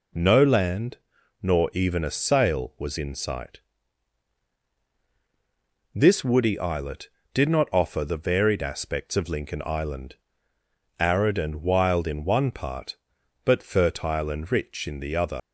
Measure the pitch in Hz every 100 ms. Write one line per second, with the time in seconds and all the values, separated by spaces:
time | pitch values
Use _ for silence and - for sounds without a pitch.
0 | _ 82 90 120 143 117 90 92 120 -
1 | _ _ _ _ 92 87 82 92 92 87
2 | 76 - - 139 107 71 64 _ 73 78
3 | 71 69 - 65 - - _ _ _ _
4 | _ _ _ _ _ _ _ _ _ _
5 | _ _ _ _ _ _ _ _ _ 120
6 | 156 202 131 123 113 98 87 76 69 65
7 | - _ _ - 143 160 - 92 82 -
8 | 73 80 90 90 107 98 71 67 - 71
9 | _ 101 82 78 73 80 - 78 78 69
10 | 67 - _ _ _ _ _ _ _ -
11 | 85 92 107 98 78 76 85 92 92 87
12 | 82 73 80 117 139 - 69 65 - -
13 | _ _ _ _ - 127 - 98 87 -
14 | 82 78 76 76 80 117 - - - 71
15 | 69 80 87 67 _